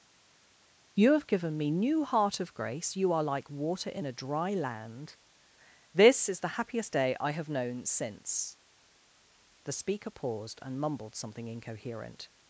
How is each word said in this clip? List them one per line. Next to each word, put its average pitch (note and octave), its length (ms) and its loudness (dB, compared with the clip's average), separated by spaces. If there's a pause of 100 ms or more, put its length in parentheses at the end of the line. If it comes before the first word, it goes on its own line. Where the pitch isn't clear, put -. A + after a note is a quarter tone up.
(960)
You A3+ 140 10
have D4+ 140 4
given E3+ 320 0
me D3+ 120 0
new C4+ 360 2
heart G#3 340 2
of F3+ 140 -6
grace; A#2 420 -4
you F#3+ 160 4
are D#3+ 100 4
like C#3 280 -2
water D3 400 -4
in F#3 160 -6
a C3 80 -4
dry D3+ 400 -2
land. B2 640 -6 (760)
This G#3+ 360 8
is F3+ 100 -4
the - 160 -4
happiest - 380 -4
day C3 260 4
I D3 120 0
have D#3 180 -6
known B2 340 -2
since" - 720 -6 (1120)
The C#3+ 80 -4
speaker G3+ 360 -4
paused A2+ 520 -6
and C3 180 -6
mumbled C3 340 -4
something A2+ 340 -10
incoherent. A2+ 800 -10 (200)